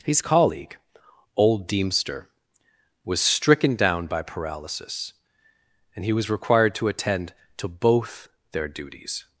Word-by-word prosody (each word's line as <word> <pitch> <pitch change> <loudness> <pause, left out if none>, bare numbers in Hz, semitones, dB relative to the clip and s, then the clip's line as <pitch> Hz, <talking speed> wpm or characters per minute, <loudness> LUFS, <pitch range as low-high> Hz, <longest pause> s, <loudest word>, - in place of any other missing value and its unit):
His 150 -1 +3
colleague, 160 0 +2 0.6
old 105 -3 +3
Deemster, 95 -1 -1 0.8
was - - -1
stricken 150 -3 +5
down 90 -6 +1
by - - -3
paralysis, 75 -2 -8 0.8
and 90 - -9
he 110 - 0
was 110 -1 -1
required 110 0 +3
to 110 - -2
attend 95 -4 -3 0.2
to - - -5
both 115 +7 0 0.2
their 75 - -4
duties. 70 -1 -9
105 Hz, 120 wpm, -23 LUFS, 85-115 Hz, 0.8 s, stricken